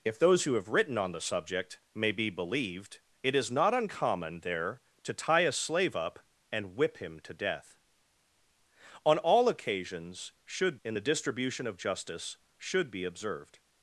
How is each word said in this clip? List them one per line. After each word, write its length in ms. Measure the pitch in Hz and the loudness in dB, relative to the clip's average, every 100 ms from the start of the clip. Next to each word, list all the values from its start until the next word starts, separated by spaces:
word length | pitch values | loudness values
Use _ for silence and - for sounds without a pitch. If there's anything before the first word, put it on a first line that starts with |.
If 140 | 113 - | -2 4
those 260 | 170 180 | 6 6
who 120 | 156 | 4
have 140 | 117 90 | 0 2
written 280 | 151 196 113 | 2 2 0
on 140 | 92 | 0
the 100 | 82 | -2
subject, 580 | - 92 80 92 92 - _ | -2 -2 0 -4 -4 -12 _
may 180 | 107 110 | 0 0
be 180 | 98 110 | 2 -2
believed, 720 | 90 87 131 107 87 98 - _ _ | -2 -2 -2 -2 -6 -12 -20 _ _
it 140 | 131 | 0
is 160 | 135 113 | 0 0
not 220 | 127 185 | 2 2
uncommon 640 | 247 208 - 131 92 82 85 | 2 -2 0 0 0 -4 -6
there, 420 | 90 85 87 127 _ _ | -4 -2 -2 -6 _ _
to 100 | - | -10
tie 280 | 117 - 165 | -6 2 4
a 100 | 170 | 4
slave 440 | - - 165 175 | 0 -2 0 0
up 240 | 87 82 - _ _ _ | 0 -4 -6 _ _ _
and 240 | 110 98 | -6 -6
whip 220 | 98 156 - | -2 -2 -2
him 220 | 87 80 | -12 -12
to 120 | - | -14
death. 440 | 80 101 78 - - _ _ _ _ _ _ _ _ _ _ - - | -4 -2 -2 -10 -20 _ _ _ _ _ _ _ _ _ _ -20 0
On 120 | 151 156 | 4 4
all 300 | 165 220 247 | 6 6 6
occasions 840 | - - 98 87 90 85 90 - _ | 2 -2 -2 -4 -8 -10 -12 -14 _
should 340 | - - 185 127 | -12 0 0 0
in 120 | 113 | -4
the 80 | 110 | -2
distribution 680 | 101 156 - 117 127 - 123 | 0 0 0 -2 -4 -4 -6
of 100 | 98 | -4
justice 600 | 104 92 - 82 - - _ _ | -4 -2 -6 -10 -10 -14 _ _
should 340 | - 190 156 | -2 -2 -2
be 120 | 98 | -4
observed. 560 | 90 87 104 76 73 - _ _ | -6 -4 -6 -6 -10 -20 _ _